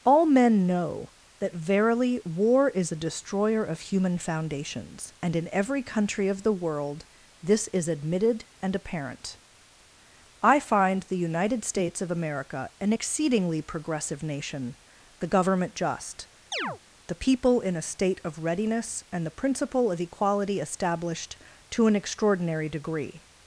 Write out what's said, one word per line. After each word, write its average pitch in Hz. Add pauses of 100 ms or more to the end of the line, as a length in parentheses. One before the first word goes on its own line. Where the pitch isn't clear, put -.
All 294
men 240
know 180 (280)
that 190
verily 226
war 233
is 180
a 160
destroyer 208
of 160
human 185
foundations 156
and 170
in 185
every 247
country 208
of 196
the 220
world 151 (380)
this 208
is 175
admitted 175 (180)
and 190
apparent. 143 (1040)
I 262
find 190
the 185
United 175
States 175
of 180
America 151
an 208
exceedingly 220
progressive 151
nation, 143 (420)
the 180
government 185
just, - (800)
the 175
people 247
in 185
a 156
state 190
of 160
readiness 220
and 170
the 151
principle 254
of 170
equality 202
established 170 (360)
to 226
an 214
extraordinary 175
degree. 156 (220)